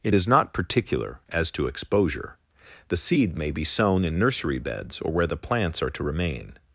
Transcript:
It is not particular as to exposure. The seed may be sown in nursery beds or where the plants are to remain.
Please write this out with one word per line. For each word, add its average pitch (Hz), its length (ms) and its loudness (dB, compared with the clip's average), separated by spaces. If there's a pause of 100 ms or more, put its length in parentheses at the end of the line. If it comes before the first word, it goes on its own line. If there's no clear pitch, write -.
It 110 120 2
is 98 160 4
not 135 240 4
particular - 760 -2
as 82 220 0
to 69 160 -2
exposure. 82 680 -2 (520)
The - 60 0
seed 107 420 4
may 76 140 -4
be 78 120 -6
sown 95 420 4
in 80 140 -2
nursery 87 400 0
beds - 420 -8
or 82 100 -2
where 85 160 2
the 80 80 -2
plants 98 460 -2
are 65 80 -2
to - 140 -6
remain. 73 560 -4 (160)